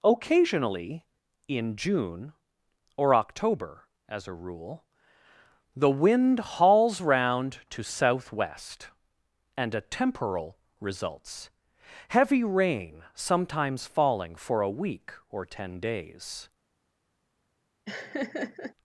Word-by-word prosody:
Occasionally, 170 - +2 0.4
in 115 -6 -3
June 130 - -3 0.6
or 140 -1 +5
October 215 +7 0 0.2
as - - -9
a 95 - -10
rule, 85 -1 -13 0.9
the 140 +1 +5
wind 240 - +5
hauls 210 +1 +5
round 130 -4 +1
to 115 - -9
southwest 125 +4 -2 0.7
and 120 -3 -3
a 110 - -2
temporal 255 - -3 0.2
results, - - -8 0.6
heavy 265 0 +4
rain 160 - 0
sometimes 150 -7 -1
falling 115 - 0
for 80 +7 -2
a 100 0 -2
week - - -7 0.2
or - - -8
ten 90 -2 -12
days. 115 +3 -8
135 Hz, 90 wpm, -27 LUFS, -, 0.9 s, or